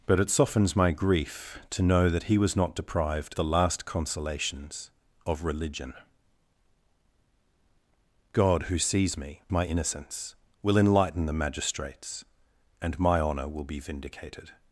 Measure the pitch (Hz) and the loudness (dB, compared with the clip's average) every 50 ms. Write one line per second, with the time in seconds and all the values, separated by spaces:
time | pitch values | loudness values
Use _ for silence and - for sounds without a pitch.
0 | _ - 98 90 98 - - - 139 - - 110 101 90 - 101 90 87 80 - | _ 4 4 4 4 2 4 2 2 4 4 2 2 4 4 4 4 4 2 2
1 | 92 95 95 82 71 - - - - - - - - _ - - 92 90 92 90 | 2 2 4 2 2 -2 -8 -16 -16 -16 -16 -18 -14 _ -2 2 4 4 6 6
2 | 90 87 82 85 - - 107 104 101 92 - 98 90 80 - - 87 - - 90 | 6 4 2 0 0 2 2 4 4 2 2 2 0 0 -2 -8 -8 -4 -2 -2
3 | 78 76 76 76 76 - - - 82 78 80 85 90 85 - - - - - 87 | 0 0 -2 -4 -6 -6 -4 -4 -2 2 4 4 4 2 0 -4 -8 -6 -4 -4
4 | 80 - - - 76 76 76 73 - - 73 71 71 73 - - - - _ _ | -4 -4 -6 -6 -6 -6 -6 -6 -6 -8 -8 -10 -14 -14 -14 -16 -18 -18 _ _
5 | _ _ _ _ _ 87 82 76 85 82 73 76 82 78 69 - 67 64 - - | _ _ _ _ _ -4 -4 -2 -2 -4 -4 -4 -6 -6 -6 -10 -12 -12 -14 -18
6 | - _ _ _ _ _ _ _ _ _ _ _ _ _ _ _ _ _ _ _ | -20 _ _ _ _ _ _ _ _ _ _ _ _ _ _ _ _ _ _ _
7 | _ _ _ _ _ _ _ _ _ _ _ _ _ _ _ _ _ _ _ _ | _ _ _ _ _ _ _ _ _ _ _ _ _ _ _ _ _ _ _ _
8 | _ _ _ _ _ _ - 113 98 95 90 82 - - 92 82 - - - 98 | _ _ _ _ _ _ 2 4 4 6 4 2 2 -2 -2 -2 -2 0 0 2
9 | 98 87 - 87 69 71 71 _ _ _ 92 87 87 - 80 85 78 - - 73 | 0 0 -2 -6 -10 -12 -14 _ _ _ 0 0 0 0 -2 -2 -2 -2 -6 -8
10 | 71 - - - - - - _ _ _ _ _ - 101 101 104 101 101 101 98 | -12 -12 -14 -14 -14 -14 -18 _ _ _ _ _ 0 2 4 6 6 6 6 4
11 | 95 85 80 87 80 76 76 78 76 73 - - - - - - 71 69 67 _ | 4 2 -2 -4 -4 -2 -2 -2 -2 -4 -4 -6 -6 -6 -6 -8 -10 -10 -12 _
12 | - - - - - _ _ _ _ _ _ _ _ _ _ _ - 82 76 80 | -14 -14 -14 -14 -16 _ _ _ _ _ _ _ _ _ _ _ -6 -6 -2 0
13 | 92 87 87 82 78 76 73 67 67 76 76 76 73 67 76 71 - - 76 69 | 2 2 2 2 2 0 -2 -4 -6 -8 -8 -10 -10 -8 -10 -10 -10 -10 -12 -10
14 | 69 71 - - - 76 - - - - - _ _ _ | -12 -14 -14 -16 -16 -16 -16 -18 -20 -20 -20 _ _ _